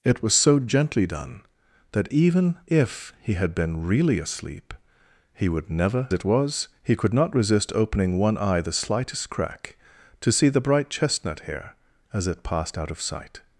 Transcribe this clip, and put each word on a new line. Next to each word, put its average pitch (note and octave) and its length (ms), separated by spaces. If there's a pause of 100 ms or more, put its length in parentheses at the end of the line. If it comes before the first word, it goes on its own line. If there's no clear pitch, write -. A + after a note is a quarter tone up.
It B2 200
was A2 100
so C#3+ 260
gently C3 460
done D2 380 (480)
that G2+ 200
even F3 460 (100)
if - 540
he A2 120
had F2+ 200
been E2 320
really A#2 340
asleep, - 540 (600)
he F#2+ 160
would D#2+ 200
never G2 440
it F2 100
was, C3+ 460 (140)
he A#2+ 120
could G#2 180
not D3 220
resist G#2+ 380
opening G2 440
one G#2+ 200
eye F#2 240
the E2+ 100
slightest - 580
crack - 480 (440)
to B2 100
see C#3+ 180
the C3+ 120
bright C#3 280
chestnut - 520
hair - 340 (380)
as F#2 140
it F2 160
passed E2 340
out D#2 140
of D#2 100
sight. - 400 (180)